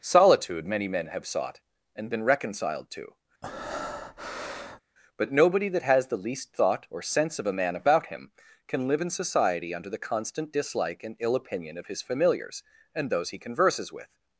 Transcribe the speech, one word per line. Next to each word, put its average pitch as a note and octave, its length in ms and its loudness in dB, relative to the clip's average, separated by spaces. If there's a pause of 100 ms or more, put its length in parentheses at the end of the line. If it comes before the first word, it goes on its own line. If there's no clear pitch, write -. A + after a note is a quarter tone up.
Solitude C#3+ 600 6
many G2+ 220 -2
men F2+ 200 -2
have F2+ 200 -8
sought, - 320 -4 (360)
and A2 140 -8
been A#2 140 -4
reconciled G2+ 680 0
to: - 280 -14 (2000)
but G#2+ 160 -2
nobody F3 380 4
that F3+ 140 -2
has C3 240 4
the A#2 100 -2
least A2+ 380 -8
thought A2 340 2
or G#2+ 140 -8
sense D#3 340 0
of G#2 80 -6
a G2+ 80 0
man F#2 220 0
about C#3+ 320 4
him, C2+ 240 -14 (360)
can C3 200 -2
live C#3+ 120 2
in F3 120 -4
society F2+ 640 0
under F2 160 -8
the G#2 80 -6
constant C3+ 520 -4
dislike F2+ 520 -2
and A2 160 -10
ill A#2 160 0
opinion F2 420 -6
of F2 80 -10
his F#2+ 160 -8
familiars, B2+ 640 0 (320)
and C#3+ 160 -4
those E2+ 180 0
he G2 80 -10
converses A#2+ 560 0
with. - 160 -14 (320)